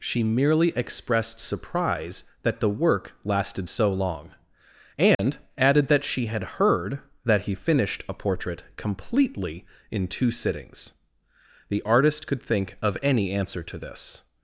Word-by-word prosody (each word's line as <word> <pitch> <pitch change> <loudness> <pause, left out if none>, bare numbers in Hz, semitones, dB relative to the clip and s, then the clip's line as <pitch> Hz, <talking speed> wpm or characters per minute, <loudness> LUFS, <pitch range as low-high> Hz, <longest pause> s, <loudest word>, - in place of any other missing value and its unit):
She 120 - 0
merely 145 +9 +4
expressed 115 -4 -1
surprise - - -2 0.2
that - - -1
the 105 - +2
work 160 +11 +1
lasted 100 -2 -1
so 105 -4 +3
long, 95 -5 -3 0.7
and 125 +9 +4 0.2
added 140 +2 +5
that 145 -1 +4
she 120 -3 0
had 110 -4 -5
heard 95 +11 +2 0.2
that 105 -5 +4
he 100 -1 -3
finished 130 - +1
a - - -5
portrait - - -4
completely 100 - -2 0.3
in 95 -4 -2
two 120 +6 +1
sittings. - - -3 0.7
The 100 - -1
artist 150 +8 +4
could 140 -3 -2
think 95 -5 -2
of 105 -3 +1
any 115 -9 +2
answer 100 -3 -1
to - - -10
this. - - -6
110 Hz, 140 wpm, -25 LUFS, 100-135 Hz, 0.7 s, added